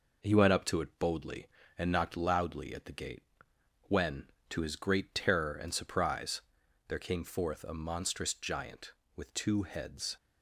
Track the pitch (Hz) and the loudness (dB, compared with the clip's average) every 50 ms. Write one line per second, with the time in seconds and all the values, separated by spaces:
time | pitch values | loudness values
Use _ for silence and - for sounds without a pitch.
0 | _ _ _ _ - 104 104 104 101 95 92 90 - - - 82 78 - _ _ | _ _ _ _ 0 6 8 8 10 8 8 6 4 0 -2 -2 -2 -4 _ _
1 | 87 85 82 78 69 71 64 - - _ _ - - - _ - 87 90 87 87 | 0 0 0 0 -4 -8 -10 -12 -12 _ _ -20 -20 -18 _ -2 0 2 2 2
2 | 85 - - 87 85 87 90 90 90 85 - - 71 60 60 - _ - 71 - | 2 0 -2 -2 2 2 4 2 2 0 -4 -8 -8 -8 -10 -10 _ -12 -10 -8
3 | - 65 - - _ _ _ _ - _ _ _ _ _ _ _ _ _ 98 95 | -8 -8 -10 -12 _ _ _ _ -20 _ _ _ _ _ _ _ _ _ 4 4
4 | 90 80 71 76 - - _ _ _ _ - 82 80 78 76 - - 98 95 98 | 4 2 -2 -6 -10 -14 _ _ _ _ -4 -4 -2 -4 -6 -4 0 2 2 2
5 | 95 - _ - - - 95 85 78 73 76 - - 87 - - - - - 92 | 2 -2 _ 0 2 4 4 4 2 -2 -4 -6 -6 -6 -6 -6 -6 -2 0 2
6 | 87 78 67 55 - - - - _ _ _ _ _ _ _ _ _ - - 78 | 2 2 0 -2 -4 -6 -8 -8 _ _ _ _ _ _ _ _ _ -6 -6 -6
7 | - - 92 85 85 - - - 87 80 73 - - - 80 80 80 80 85 85 | -2 -4 -4 -4 -4 -6 -4 -2 -2 -2 -4 -6 -8 -10 -8 -6 -4 -4 -4 -2
8 | 90 - - - 85 - - - - - 82 71 67 - - - - - - _ | -2 -4 -4 -2 -4 -4 -4 -6 -6 -6 -6 -6 -6 -10 -14 -16 -16 -18 -18 _
9 | _ _ _ - 76 - _ - - 104 104 104 95 - - 80 65 - 69 - | _ _ _ -12 -12 -8 _ -2 0 2 2 0 0 -4 -6 -8 -8 -8 -10 -8
10 | - - - _ _ _ _ _ | -8 -8 -8 _ _ _ _ _